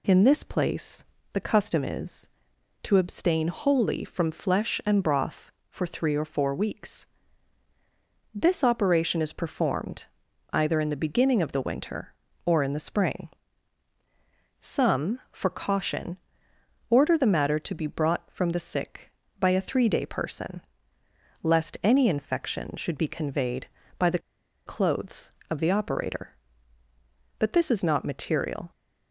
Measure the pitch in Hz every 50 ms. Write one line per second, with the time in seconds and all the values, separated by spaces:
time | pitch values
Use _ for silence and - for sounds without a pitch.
0 | - - 185 185 202 254 294 - - - - 160 139 139 - 160 - - - -
1 | - _ _ _ _ _ - 190 - - - 214 - - - 151 135 - 80 67
2 | 78 - - - - _ _ _ _ _ _ _ _ _ _ _ - - 202 190
3 | 180 180 - - - 180 160 160 156 170 - - - 277 285 262 214 - - -
4 | - - - - 165 160 - - - 190 180 202 220 - - - - 208 208 202
5 | 185 160 147 139 - 156 - - - - _ _ _ _ _ - 185 170 - -
6 | - 151 147 147 156 - - - 139 139 139 147 208 214 - _ - - - -
7 | - _ _ _ _ _ _ _ _ _ _ _ _ _ _ _ _ _ _ _
8 | _ _ _ _ _ _ - 208 - 339 370 - - 240 240 - 208 185 175 165
9 | 170 - - 165 156 151 - - 170 160 - - 170 143 - 82 - - 175 -
10 | - _ _ _ _ _ _ _ _ _ - 156 156 156 160 156 151 151 151 139
11 | 156 151 - 233 254 269 262 214 165 135 - 139 - - 85 - - - - -
12 | - - _ _ _ _ _ _ _ 175 170 156 139 135 139 151 - - _ 208
13 | 190 147 - - - - - _ _ _ _ _ _ _ _ _ _ _ _ _
14 | _ _ _ _ _ _ _ _ _ _ _ _ - - - - 262 214 143 127
15 | 147 185 240 262 - _ _ - - 269 - - - - 196 196 - - - -
16 | - - 175 - _ _ _ _ _ _ _ _ _ _ _ _ _ _ 233 254
17 | 294 302 339 311 - 214 190 156 143 143 151 156 _ - 170 156 156 147 - -
18 | 156 160 175 - _ _ - - 185 170 165 175 - - - 143 - - _ -
19 | - _ _ _ _ _ _ _ - 185 180 185 190 - - 262 247 214 180 -
20 | - - - - - - - - - - - - - _ _ _ _ _ _ _
21 | _ _ _ _ _ _ _ _ - 160 165 165 156 - - - - 202 254 277
22 | 269 214 147 143 - - 131 131 - - - - - - - - - - 156 135
23 | 160 151 - - 156 143 135 151 127 123 123 131 - - _ _ _ _ - _
24 | 180 175 170 175 _ _ _ _ _ _ _ _ _ - - - 196 170 147 -
25 | - - - - - - _ _ - _ 165 143 160 165 190 208 214 - 135 -
26 | - - - - - - _ _ _ _ _ _ _ _ _ _ _ _ _ _
27 | _ _ _ _ _ _ _ _ 220 214 - 339 330 - 240 196 - 165 151 143
28 | - - - - - - 165 147 - - - - 170 170 _ _ _ _ _ _
29 | _ _